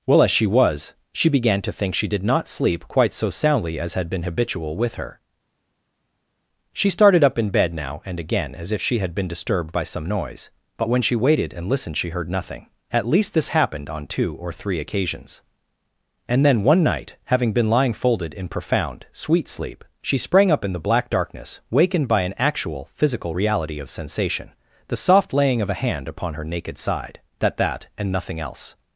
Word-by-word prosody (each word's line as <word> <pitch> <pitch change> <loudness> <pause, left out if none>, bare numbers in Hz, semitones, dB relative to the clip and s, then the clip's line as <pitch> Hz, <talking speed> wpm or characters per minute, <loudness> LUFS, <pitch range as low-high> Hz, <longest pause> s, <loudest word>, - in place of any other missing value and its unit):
Well - - +7
as - - +3
she 110 - +4
was, 95 - +2 0.2
she 165 - +3
began 120 -9 +2
to - - -3
think 95 -3 -4
she - - 0
did 100 -2 -3
not 105 - +1
sleep 85 - 0
quite - - +2
so - - +1
soundly 110 - +1
as 85 - -1
had 90 -3 -3
been 90 -1 -4
habitual 85 -4 -3
with 115 +4 -2
her. - - -9 1.5
She 200 - +1
started 195 -7 +7
up 130 -4 +4
in 105 -3 0
bed 85 -3 +2
now 75 -2 -7
and 90 -3 -7
again 80 - -3
as 85 +5 -6
if 105 - -1
she 120 -3 0
had 90 -3 -4
been 95 -2 -2
disturbed 85 -1 -2
by - - -1
some 80 - -2
noise, 90 -9 -4 0.3
but 115 0 -2
when 125 +1 +2
she 120 - +2
waited 140 +7 +2
and 85 +1 -8
listened 85 - 0
she 85 - -1
heard 85 0 -5
nothing. 95 0 -6 0.2
At 120 -1 0
least 190 - +3
this 160 -3 +4
happened 80 - 0
on 75 -2 -7
two - - -2
or 85 0 -8
three 90 -1 -4
occasions. 90 +3 -4 0.9
And 130 +4 +3
then 120 -8 +4
one 155 +6 +5
night, - - -2
having 125 -4 +1
been 115 -2 +2
lying 125 0 +3
folded 110 -9 -1
in 95 -2 -7
profound, - - -3
sweet - - +1
sleep, - - -1 0.2
she 135 - 0
sprang 185 - +5
up 145 - +1
in 95 -2 -3
the 90 - -5
black - - 0
darkness, - - -3
wakened 170 -5 +3
by 110 -4 +3
an 90 +2 -4
actual, 90 - -2
physical 120 - 0
reality 90 -5 -1
of 70 -3 -6
sensation, - - 0 0.4
the - - -2
soft 190 -2 +6
laying 135 -4 +2
of 100 -1 -2
a - - -1
hand - - -3
upon 85 -4 -6
her 75 0 -7
naked 85 +1 -7
side, - - 0 0.2
that - - -1
that, - - -2
and 100 -2 -3
nothing 90 -3 -4
else. 80 - -4
100 Hz, 205 wpm, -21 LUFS, 85-125 Hz, 1.5 s, Well